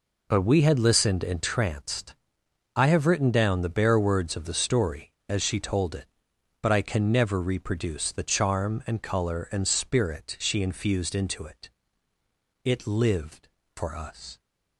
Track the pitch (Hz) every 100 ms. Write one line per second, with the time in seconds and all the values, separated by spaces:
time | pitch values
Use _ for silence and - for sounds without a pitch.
0 | _ _ _ 104 95 156 147 143 113 110
1 | 110 92 92 87 - - 101 76 - -
2 | - - _ _ _ _ _ - 139 170
3 | 143 170 131 113 107 92 90 92 110 113
4 | 101 98 87 90 80 - - 123 92 69
5 | - _ - 101 - 104 - 101 90 -
6 | - _ _ _ _ _ 107 104 - 110
7 | 104 120 110 95 87 92 - 87 90 76
8 | - - - - 101 95 101 110 - 117
9 | - 95 85 82 - 101 95 - - 131
10 | 92 - - - - 107 92 - 107 95
11 | 85 101 95 - 78 - - _ _ _
12 | _ _ _ _ _ _ 127 123 - 104
13 | 117 92 76 - _ _ _ - 85 80
14 | 78 - - - _ _ _